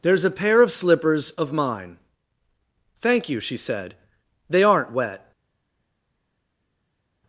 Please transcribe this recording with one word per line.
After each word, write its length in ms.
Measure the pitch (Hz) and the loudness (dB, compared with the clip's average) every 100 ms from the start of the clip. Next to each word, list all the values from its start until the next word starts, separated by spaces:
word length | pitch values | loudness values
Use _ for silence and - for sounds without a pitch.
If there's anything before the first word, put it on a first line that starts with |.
"There's 240 | 170 185 | 2 2
a 60 | 180 | 0
pair 300 | - 208 226 | -2 0 4
of 100 | 233 | 4
slippers 600 | - 175 165 160 156 - | 2 2 2 2 0 -4
of 220 | - 147 | -6 -4
mine." 460 | 151 139 107 90 85 _ _ _ _ _ _ _ _ _ _ | -2 -2 -4 -12 -20 _ _ _ _ _ _ _ _ _ _
"Thank 320 | 233 247 - | 0 0 -2
you," 120 | 120 | -6
she 160 | - 120 | -4 -4
said. 400 | - 107 90 - _ _ _ _ _ | -4 -4 -8 -18 _ _ _ _ _
"They 160 | 180 | 2
aren't 280 | 202 180 123 | 4 2 0
wet." 340 | 117 117 95 _ _ _ _ _ _ _ _ _ _ _ _ _ _ _ _ _ _ _ _ | -4 -4 -8 _ _ _ _ _ _ _ _ _ _ _ _ _ _ _ _ _ _ _ _